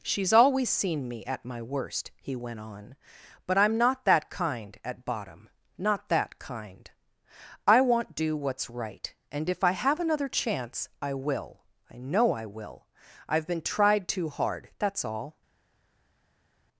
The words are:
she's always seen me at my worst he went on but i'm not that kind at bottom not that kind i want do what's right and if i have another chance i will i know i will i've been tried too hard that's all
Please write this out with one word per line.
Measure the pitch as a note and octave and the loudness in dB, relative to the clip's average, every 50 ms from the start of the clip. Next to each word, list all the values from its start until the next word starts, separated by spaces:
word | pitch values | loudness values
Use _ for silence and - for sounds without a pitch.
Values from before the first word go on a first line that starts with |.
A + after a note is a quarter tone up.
| _ | _
she's | - - G3+ F#3+ F3+ G#3 | -4 -4 -2 0 6 8
always | A3 B3 C#4+ B3+ C4 C4 - | 8 8 8 6 2 0 0
seen | - - - F#3 E3 D3 C3 | -2 -2 0 -2 -2 -2 -2
me | A#2+ A#2+ A2+ G2 | -4 -6 -8 -6
at | A#2+ C3 - - | -6 -6 -6 -6
my | C3 B2 A#2 | -8 -8 -6
worst | A#2 A#2+ C#3 C#3 A2 E2+ - - - - - _ | -6 -4 -4 -4 -4 -4 -6 -8 -8 -8 -16 _
he | _ - C3 | _ -6 -6
went | B2 A#2+ A#2+ A#2 A2 | -6 -6 -8 -8 -8
on | G#2+ A2+ G#2 G2+ G2+ A2+ C3+ _ _ - - - - - - - _ | -10 -10 -12 -12 -14 -16 -18 _ _ -20 -20 -20 -20 -20 -20 -14 _
but | - F#3 | 0 2
i'm | F#3+ G3+ G#3+ A3 | 4 4 4 4
not | A3+ A#3+ B3 C4+ - _ | 4 4 2 2 2 _
that | G3 F3 D#3 - _ | 4 4 4 4 _
kind | - - F3+ D#3 C3 A#2 G#2+ G2 - - - | -6 -4 -4 -4 -4 -6 -8 -12 -16 -10 -8
at | A#2+ B2+ B2 - | -8 -8 -6 -6
bottom | - A#2+ G#2+ G2+ F#2+ E2 F2 G2+ G#2 _ _ _ _ _ | -4 -4 -4 -6 -12 -16 -20 -20 -20 _ _ _ _ _
not | - F3 G#3+ G#3 G3 _ _ | -4 -2 -2 -2 -2 _ _
that | F3 D3+ A2 - - _ | 2 2 2 0 -6 _
kind | - - C3 A2+ G#2+ G2 F#2 - A#2 - _ _ _ _ _ _ _ _ - - - - - - _ | -10 -8 -8 -8 -8 -12 -16 -18 -20 -20 _ _ _ _ _ _ _ _ -20 -20 -20 -20 -20 0 _
i | - G#3+ B3+ | 6 6 8
want | C4+ B3 A#3+ A#3 A#3 - - | 6 4 2 2 0 -4 -4
do | - D#3+ D#3 D#3 | -2 0 0 0
what's | D3+ C#3+ C3+ B2+ - - - | 0 0 -2 -2 -2 -8 -8
right | A#2 A#2+ A#2 G#2+ - - - - _ _ _ _ | -6 -6 -6 -6 -6 -10 -14 -14 _ _ _ _
and | - D3 D#3 E3+ | -4 -2 -2 -2
if | F3+ - - | 0 2 2
i | F3+ | 2
have | F#3+ F#3 - C4 D4 D4 | 2 2 2 0 2 2
another | F4 D#4+ D#4 C#4+ C#4+ | 2 0 0 0 0
chance | C4 - - - A#3 F#3+ C3+ B2 A#2+ - - - - _ _ | -2 -2 -2 -2 0 -2 -2 -4 -6 -8 -10 -10 -10 _ _
i | C#3+ C#3+ C#3 | -4 -2 -2
will | C3+ C3 D3 C#3 A2 E2 - - _ _ _ _ _ _ _ | -2 0 0 0 0 -2 -8 -14 _ _ _ _ _ _ _
i | - | -14
know | A#2+ B2+ C3+ D#3 G3+ B3 G#3 | -10 -6 0 2 4 4 4
i | C#3 A2+ A2+ | 2 0 -4
will | G#2 G2+ A2 G#2+ D#2 B1+ - _ _ _ _ - - - - - | -8 -8 -8 -10 -10 -12 -14 _ _ _ _ -20 -20 -20 -20 -6
i've | - D3+ D#3+ D#3 | -2 -2 -2 0
been | F3+ F3 E3+ | -2 -4 -4
tried | D#3 - - - G#3 G#3 G#3+ G#3 F#3 | -4 -4 0 4 4 4 4 2 0
too | - - F#3+ E3+ D3+ | -4 -4 -4 -4 -4
hard | - - C3+ A2 F#2 E2 - - - _ | -2 -2 -2 -2 -2 -4 -10 -16 -8 _
that's | - G2+ - - - | -4 -4 -4 -4 -6
all | A2+ A2 A2 A#2+ D3+ _ _ _ _ _ _ _ _ _ _ _ _ _ _ _ _ _ _ _ _ _ _ _ _ _ _ _ _ _ | -6 -6 -6 -8 -10 _ _ _ _ _ _ _ _ _ _ _ _ _ _ _ _ _ _ _ _ _ _ _ _ _ _ _ _ _